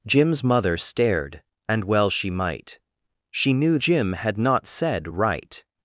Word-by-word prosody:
Jim's 145 +5 +3
mother 120 -9 +2
stared, 100 -6 -1 0.3
and 110 0 0
well 105 0 +2
she 95 +1 0
might; 90 -2 -6 0.5
She 135 - +1
knew 155 +4 +2
Jim 150 - +2
had 110 +2 -4
not 125 +3 +1
said 150 - -1
right. 100 +6 -3
110 Hz, 145 wpm, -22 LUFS, 95-135 Hz, 0.5 s, Jim's